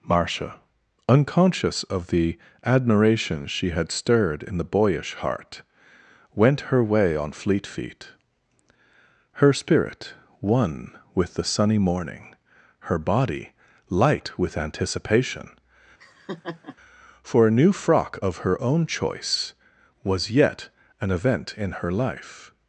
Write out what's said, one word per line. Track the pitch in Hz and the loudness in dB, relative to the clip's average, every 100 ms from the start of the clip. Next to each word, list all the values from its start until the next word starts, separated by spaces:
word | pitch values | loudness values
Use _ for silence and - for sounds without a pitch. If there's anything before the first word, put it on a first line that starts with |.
Marcia, | - 85 82 - - - _ _ _ _ - | 0 0 0 -6 -8 -12 _ _ _ _ 2
unconscious | 135 143 - 185 - 85 - | 4 4 4 2 2 -2 -4
of | - 95 87 | -6 -6 0
the | 87 82 80 - _ | 0 0 -2 -14 _
admiration | - 131 123 104 110 113 - 80 | 2 2 4 4 4 4 -2 -8
she | 71 - 92 | -8 -4 -2
had | 82 80 | -2 -4
stirred | - - 117 92 73 | -4 2 2 2 -2
in | - 87 | -6 -6
the | 78 | -2
boyish | 98 107 76 - | 2 2 0 -6
heart, | - 69 57 - - _ _ _ - - _ _ | -6 -6 -6 -10 -20 _ _ _ -20 -20 _ _
went | - 117 143 - | 2 4 4 0
her | 127 | 0
way | 107 107 95 | 2 2 2
on | 76 76 | 0 -4
fleet | - 104 98 - | -6 -2 -2 -2
feet, | - 60 - - _ _ _ _ _ _ _ _ _ _ _ _ | -12 -12 -14 -20 _ _ _ _ _ _ _ _ _ _ _ _
her | - 143 | 4 4
spirit | 131 - 151 60 - - - _ _ | 4 2 0 0 -8 -18 -18 _ _
one | 101 123 98 67 - - _ | 0 0 0 -4 -14 -18 _
with | - 87 | -2 -2
the | - | -4
sunny | - - 107 107 | -4 0 2 4
morning, | 92 90 78 - - - _ _ _ _ | 2 0 -6 -14 -20 -20 _ _ _ _
her | - 87 | -4 -2
body | 78 107 127 71 - _ _ _ _ | 0 0 0 -4 -10 _ _ _ _
light | 90 139 117 - - | 2 2 2 -4 -4
with | 87 - | -4 -2
anticipation, | 76 - 95 92 - 110 135 73 - - _ _ _ _ - _ - 170 175 165 - - - - - _ | -8 -6 -6 -6 2 2 2 -10 -14 -20 _ _ _ _ -20 _ -14 -12 -12 -14 -18 -20 -20 -20 -20 _
for | - 123 110 | 0 4 4
a | 113 | 6
new | 175 | 4
frock | 196 - 147 76 - | 2 2 2 0 -4
of | 98 - | -6 -2
her | 95 92 | -2 -2
own | 123 160 160 | 0 0 -2
choice | - - - - - - _ _ _ _ _ | -4 -4 -6 -6 -6 -8 _ _ _ _ _
was | 101 92 - | -4 -4 0
yet | 120 143 - - _ _ _ | 2 2 0 -18 _ _ _
an | 98 | -2
event | 90 127 98 - - | 0 0 -2 -4 -8
in | 98 | -8
her | - 87 | -4 -4
life. | 95 127 69 - - - _ | -2 -4 -6 -16 -20 -20 _